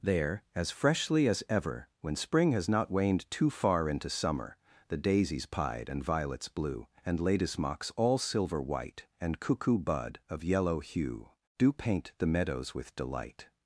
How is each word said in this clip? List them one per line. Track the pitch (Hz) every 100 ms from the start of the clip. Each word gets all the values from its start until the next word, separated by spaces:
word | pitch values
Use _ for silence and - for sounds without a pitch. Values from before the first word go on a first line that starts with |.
There, | 98 90 73 101 _
as | 87 85
freshly | - 139 165 - 156 135
as | 98 -
ever, | 107 78 60 - _
when | 78
spring | 76 - 156 175
has | 113 85
not | 107 -
waned | 92 98 92 -
too | - 151
far | - 104 87 78
into | 71 69
summer, | - 82 73 55 - _ - _
the | 80
"Daisies | 98 98 92 71
pied | - - 69 58 57
and | 69
violets | 69 80 73 65 -
blue, | - 76 60 55 _
And | - 85
ladysmocks | 90 98 87 - 71 76 -
all | - 117 131
silver | - 113 90 80
white, | 67 67 - - - _
And | 85 82
cuckoo | - 139 - 117
bud | 82 76 60 - _
of | 80
yellow | 82 95 90 82
hue, | - 90 67 57 - _ _ -
Do | 127
paint | 147 120 92 - _
the |
meadows | 85 85 85 65 64
with | 67 -
delight." | - 65 65 57 - - _